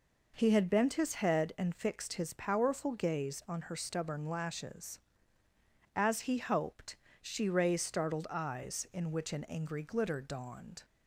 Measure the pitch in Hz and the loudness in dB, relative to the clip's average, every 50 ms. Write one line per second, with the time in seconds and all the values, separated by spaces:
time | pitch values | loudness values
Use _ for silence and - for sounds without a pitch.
0 | _ _ _ _ _ _ - - 226 220 214 208 190 180 208 214 240 277 - - | _ _ _ _ _ _ 0 4 6 8 8 6 6 6 4 4 4 4 4 2
1 | 320 - - - - 180 160 156 160 160 - - 185 180 165 - - 214 - - | 0 0 0 0 2 4 4 4 2 0 -2 -2 -2 -2 -2 0 -2 -2 -2 -2
2 | - - - - 170 156 - - - - 202 214 233 269 269 - - 285 247 208 | -8 -8 -4 -4 -4 -6 -6 -6 -2 0 2 4 4 2 2 0 -4 -4 -2 0
3 | - 170 160 147 139 139 143 - - - 170 170 165 - 170 - - - - 180 | 0 0 0 0 -2 -4 -6 -8 -6 -6 -6 -6 -4 -6 -8 -8 -6 -4 -2 -2
4 | 165 160 151 147 151 156 165 170 170 170 - - - - - - - - - - | -2 -2 -4 -4 -4 -4 -2 -2 -4 -4 -6 -6 -10 -10 -12 -12 -14 -14 -14 -16
5 | _ _ _ _ _ _ _ _ _ _ _ _ _ _ _ _ _ _ _ 185 | _ _ _ _ _ _ _ _ _ _ _ _ _ _ _ _ _ _ _ 2
6 | 202 220 226 - - - 254 240 - - - 160 151 151 - - - - - _ | 4 4 2 2 0 0 -2 -2 2 2 2 2 2 -2 -8 -12 -16 -16 -18 _
7 | _ - - _ - - - - 220 190 175 180 175 175 175 170 - - - 180 | _ -20 -20 _ -12 -10 -4 0 0 4 4 6 6 6 4 2 0 -2 0 0
8 | 160 160 156 156 165 - - 165 160 147 123 127 131 - - - - - - 175 | 0 0 0 -2 -4 -4 -4 -2 -2 -2 -4 -4 -6 -6 -6 -8 -8 -6 -4 -4
9 | 170 160 156 160 160 - 165 147 - - - 160 160 151 156 147 151 - - 226 | -2 0 -2 -2 -2 -2 -4 -6 -6 -6 -4 -4 -4 -2 -4 -6 -6 -2 0 0
10 | 220 190 156 135 135 - 147 127 123 123 120 - 120 113 - - - _ _ _ | 0 0 0 -4 -4 -6 -8 -8 -8 -10 -12 -12 -14 -14 -16 -16 -18 _ _ _
11 | _ | _